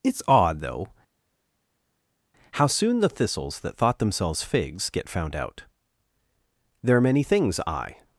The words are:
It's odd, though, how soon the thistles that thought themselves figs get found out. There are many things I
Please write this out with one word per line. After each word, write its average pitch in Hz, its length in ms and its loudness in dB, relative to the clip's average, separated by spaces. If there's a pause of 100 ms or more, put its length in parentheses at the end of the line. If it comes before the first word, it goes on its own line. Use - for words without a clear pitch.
It's - 240 -2
odd, 87 340 4
though, 65 260 -8 (1600)
how 147 140 4
soon 233 340 0
the 202 80 4
thistles - 520 -4
that - 160 -10
thought 117 240 0
themselves 92 420 -2
figs 87 480 -4
get - 180 -6
found 160 280 -4
out. - 260 -8 (1200)
There 123 140 4
are 123 120 4
many 139 140 4
things 165 440 2
I 73 340 -8 (200)